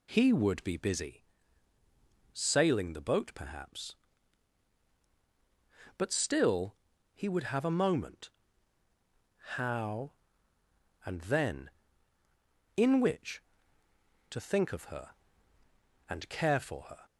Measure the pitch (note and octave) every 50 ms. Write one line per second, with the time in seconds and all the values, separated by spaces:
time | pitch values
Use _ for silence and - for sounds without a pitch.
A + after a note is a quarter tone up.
0 | _ - - G#3+ B3+ C4 A#3 D3+ G#2 G2+ F#2 - - G2 F2 E2 - G#2 F#2 E2+
1 | E2+ C#2 - - _ _ _ _ _ _ _ _ _ _ _ _ _ _ _ _
2 | _ _ _ _ _ _ _ - - - - C#3 D#3 E3 C3 G#2 F#2 E2+ D#2 D#2
3 | C#2+ - C#3 G#3 - - - - F2+ C#2+ D2+ C#2+ C#2 - _ - - - - _
4 | _ _ _ _ _ _ _ _ _ _ _ _ _ _ _ _ _ _ _ _
5 | _ _ _ _ _ _ _ _ _ _ _ _ _ _ _ - - - _ -
6 | F#3+ - - - - - C#4+ D#4 B3+ C3+ G2 F2 F#2 G#2 - _ _ _ _ _
7 | _ _ _ - - G3+ F3+ F3 C3+ A#2+ - C#3 C#3 E3 E3 F3 F#3+ F#3+ F3+ C3
8 | E2 - - _ - - _ _ _ _ _ _ _ _ _ _ _ _ _ _
9 | _ _ _ _ _ _ _ _ - - - - B2+ B2 A#2+ A#2 A2 G#2+ G#2+ A2+
10 | C3+ D3 _ _ _ _ _ _ _ _ _ _ _ _ _ _ _ _ _ _
11 | - G2+ F#2+ F2 D#2+ F#2+ C3 D#3+ D3+ A2+ D2+ C2+ C2 - _ _ _ _ _ _
12 | _ _ _ _ _ _ _ _ _ _ _ _ _ _ _ - A3+ B3+ C4+ C4
13 | B3 G3 - - - - - - _ _ _ _ _ _ _ _ _ _ _ _
14 | _ _ _ _ _ _ - B2 - - - G3+ F#3 - - F2 - - - C#2
15 | C2 - - _ _ _ _ _ _ _ _ _ _ _ _ _ _ _ _ _
16 | _ - F#2 - - _ - - E3 D#3 C#3+ C3 - - F2 C2+ C2+ - - -
17 | - _ _